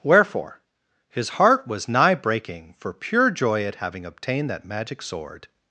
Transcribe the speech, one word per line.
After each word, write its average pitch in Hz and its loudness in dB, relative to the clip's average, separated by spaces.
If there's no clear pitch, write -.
Wherefore 139 2
his 120 -4
heart - 4
was 107 -6
nigh 147 4
breaking 95 -4
for 92 -10
pure 247 0
joy 107 0
at 101 -6
having 90 -8
obtained 131 -6
that 95 -8
magic 107 -8
sword. 76 -12